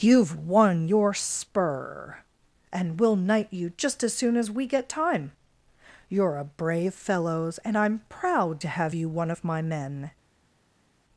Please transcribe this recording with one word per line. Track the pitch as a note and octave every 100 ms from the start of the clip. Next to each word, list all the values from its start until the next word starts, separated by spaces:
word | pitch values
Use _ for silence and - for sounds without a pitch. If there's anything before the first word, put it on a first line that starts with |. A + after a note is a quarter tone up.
"You've | G#3+ B3+ F3
won | D#3 D#3 G3 G#3+ E3+ D#3+
your | G#3+ G3+
spur, | G3 - - - F#3+ F3 C3+ B2+ - - - _ _ _ _ _
and | F#3 F3 E3
we'll | A3+
knight | G#3 F#3 G#3+ G#3
you | F#3 F3 -
just | C#4+ -
as | A#3
soon | - A#3+
as | A#3+ A3
we | A3
get | C4 C4+ B3+
time. | D#4 E4 A3+ C#3 _ _ _ _ _ - - _
You're | F#3+ F#3 C#3+
a |
brave | C#3+ - D#3+ E3 F3+
fellows, | - - F#3 E3 E3 E3 E3
and | A3+ G#3+
I'm | G#3 G#3+ _
proud | - F4+ D#4+ F3 D#3
to | D#3
have | C#3+ D#3+
you | E3 E3
one | D#3+ E3
of | E3+
my | E3+ D#3+
men. | D#3+ D#3 C#3 C#3 C#3+ _ _ _ _ _ _ _ _ _ _